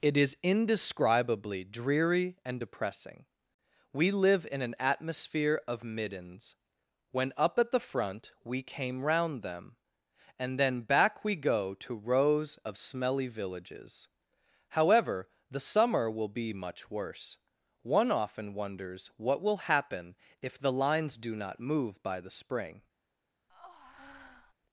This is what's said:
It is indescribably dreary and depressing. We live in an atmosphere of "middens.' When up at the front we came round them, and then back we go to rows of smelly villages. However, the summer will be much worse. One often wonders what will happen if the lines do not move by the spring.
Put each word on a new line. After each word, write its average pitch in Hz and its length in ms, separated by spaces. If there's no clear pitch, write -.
It 147 160
is 143 240
indescribably 120 1200
dreary 156 800
and 127 160
depressing. - 680
We 170 220
live 190 360
in 139 120
an 117 180
atmosphere 151 880
of 120 160
"middens.' 98 720
When 131 260
up 165 220
at 233 120
the 247 100
front 107 500
we 127 180
came 131 380
round 156 420
them, 92 320
and 131 180
then 131 240
back 151 440
we 208 100
go 113 400
to - 220
rows 143 640
of 104 200
smelly 131 500
villages. 95 840
However, 160 600
the 139 100
summer 196 500
will 110 180
be 113 240
much 92 380
worse. 98 480
One 196 300
often 107 420
wonders 98 640
what 123 240
will 202 180
happen 92 560
if 131 160
the 135 140
lines 147 440
do 113 180
not 101 240
move 127 440
by 92 180
the 92 80
spring. 98 540